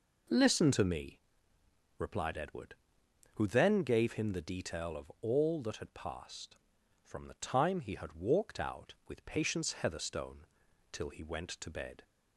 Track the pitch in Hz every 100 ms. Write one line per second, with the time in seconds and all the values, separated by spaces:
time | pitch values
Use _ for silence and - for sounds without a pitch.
0 | _ _ _ 247 269 - 151 123 95 80
1 | 69 - _ _ _ _ _ _ _ _
2 | 82 - 80 78 73 - - - _ _
3 | _ _ - - 104 120 185 208 143 113
4 | 117 - 107 92 80 92 - 82 82 76
5 | 73 - 110 135 156 165 110 - 90 -
6 | 82 64 - - - _ _ _ _ _
7 | _ 73 71 - - 127 165 190 110 80
8 | 78 78 95 175 - - 69 65 - -
9 | - 143 - 156 156 170 156 - 113 80
10 | - - 65 69 - _ _ _ _ -
11 | 73 - 78 82 85 - - 80 65 -
12 | _ _ _